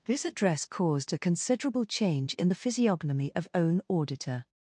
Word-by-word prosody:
This 260 +9 0
address 195 - +1
caused 150 -8 -1
a 165 - -1
considerable 250 - +1
change 165 - 0
in 175 - +2
the 190 - +3
physiognomy 170 - 0
of 170 - -3
own 175 0 +3
auditor. 140 -7 -2
175 Hz, 155 wpm, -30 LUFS, 145-225 Hz, -, the